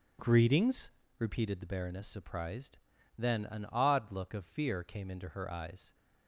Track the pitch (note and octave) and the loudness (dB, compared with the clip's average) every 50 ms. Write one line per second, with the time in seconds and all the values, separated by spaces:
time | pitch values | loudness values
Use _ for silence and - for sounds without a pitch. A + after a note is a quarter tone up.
0 | _ _ _ - - A#2+ A#2+ A#2+ A#2 A#2 C3+ E3 G#3+ B3+ B3+ - - - _ _ | _ _ _ -4 4 6 8 8 8 8 6 6 6 4 2 0 -6 -8 _ _
1 | _ _ _ _ A#2 G#2+ - - A2+ G2+ G2+ F2+ F#2+ F2+ G2 F#2 F2+ F2+ F2+ F#2+ | _ _ _ _ -4 -2 0 -2 0 -2 -2 -6 -4 -4 -4 -2 -2 -4 -4 -6
2 | G2+ - - G#2 - - - F2 E2 E2 F#2 B2 C3+ - - - _ _ _ _ | -8 -8 -10 -10 -10 -8 -6 -6 -4 -4 -6 -8 -10 -14 -18 -20 _ _ _ _
3 | _ _ _ - A2+ A#2+ A#2 A2 G#2 - G#2+ A2 G#2 - - A#2+ C3 C#3+ C#3+ C3+ | _ _ _ -2 0 0 0 0 -2 -4 -6 -8 -8 -4 0 2 4 4 4 2
4 | A2+ G2 G2 F#2+ F#2 - - G#2 F#2 - - - D3+ C3+ G2 F2 E2+ - - G#2+ | 0 -2 -6 -6 -4 -4 -6 -8 -8 -8 -6 -4 -2 -2 -2 -2 -4 -6 -8 -8
5 | G2 F#2+ F#2 F2+ F#2 F2 - G2+ F#2 F2 F2 E2+ E2 F2 - G2 - - _ _ | -8 -6 -8 -8 -8 -8 -8 -8 -6 -6 -6 -6 -8 -8 -10 -12 -16 -18 _ _
6 | _ _ _ _ _ | _ _ _ _ _